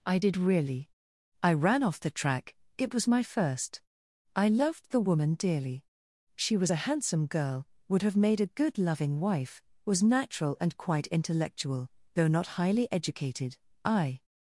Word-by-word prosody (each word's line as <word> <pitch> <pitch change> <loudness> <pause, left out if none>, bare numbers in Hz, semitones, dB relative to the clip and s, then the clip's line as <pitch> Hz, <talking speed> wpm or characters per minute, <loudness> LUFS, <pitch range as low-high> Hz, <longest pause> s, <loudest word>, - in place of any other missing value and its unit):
"'I 185 0 +2
did 195 0 +2
really. 155 -7 +1 0.5
I 175 -1 +6
ran 190 - +4
off 185 -11 0
the 160 - -3
track. 135 -2 -2 0.2
It 255 -2 -2
was 235 +1 +1
my 245 +1 +5
first. 165 - -2 0.5
I 195 +2 +4
loved 285 +9 +1
the 250 -2 +3
woman 160 -5 +2
dearly. 145 -7 -2 0.5
She 225 - +1
was 185 -2 +2
a 170 -4 0
handsome 250 - 0
girl; 140 -2 -3 0.2
would 190 0 +2
have 210 -1 +1
made 210 +1 +5
a 200 -3 0
good, 300 -3 0
loving 155 -5 0
wife; 180 -10 -2 0.2
was 200 -1 +2
natural 220 - +2
and 170 -2 -1
quite 155 -6 -2
intellectual, 155 -6 -2 0.2
though 165 -3 +3
not 170 +3 0
highly 210 +7 +2
educated. 135 -7 -4 0.3
I 155 -12 +1
175 Hz, 160 wpm, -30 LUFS, 150-210 Hz, 0.5 s, I